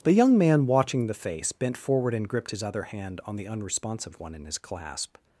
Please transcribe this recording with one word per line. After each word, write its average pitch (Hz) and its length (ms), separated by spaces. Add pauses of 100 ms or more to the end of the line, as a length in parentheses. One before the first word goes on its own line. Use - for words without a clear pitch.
The 165 100
young 247 220
man, 156 300
watching 127 400
the 110 80
face, 82 380
bent 123 260
forward 127 380
and 107 120
gripped 117 220
his 104 140
other 104 200
hand 95 420
on 104 100
the 101 120
unresponsive 107 720
one 80 140
in 76 120
his 76 120
clasp. - 600 (240)